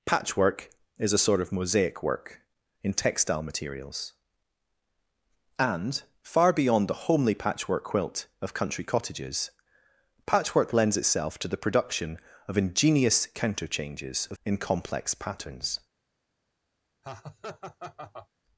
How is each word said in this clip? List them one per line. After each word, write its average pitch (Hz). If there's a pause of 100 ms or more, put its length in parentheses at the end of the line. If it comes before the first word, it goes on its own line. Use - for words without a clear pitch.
Patchwork - (280)
is 104
a 104
sort 98
of 90
mosaic 92
work - (420)
in 98
textile 82
materials; 69 (1400)
and, 113 (200)
far 175
beyond 117
the -
homely 135
patchwork -
quilt - (140)
of -
country -
cottages, - (760)
patchwork -
lends 110
itself 80
to -
the 87
production 90 (300)
of 98
ingenious 123
counterchanges 73
of -
in 101
complex -
patterns. - (2750)